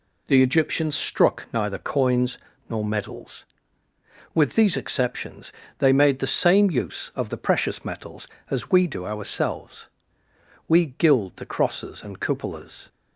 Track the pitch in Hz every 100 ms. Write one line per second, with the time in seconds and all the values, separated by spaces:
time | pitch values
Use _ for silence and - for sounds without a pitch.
0 | _ _ _ 135 131 165 151 - 160 -
1 | - - 170 - - 117 104 98 - 143
2 | 127 123 123 - _ _ _ 110 107 107
3 | - 120 - - _ _ _ _ _ _
4 | _ - - 165 143 - 214 143 - -
5 | 123 - 82 80 - - - _ 135 135
6 | 143 135 135 - 175 202 202 143 92 -
7 | - - 110 117 - 165 - - 101 90
8 | 85 78 - - _ 131 - 185 180 95
9 | 95 107 101 - 139 85 - - - _
10 | _ _ _ _ _ _ _ 165 156 -
11 | 160 127 95 - - - 131 - - -
12 | 104 95 - 139 104 80 73 - - _
13 | _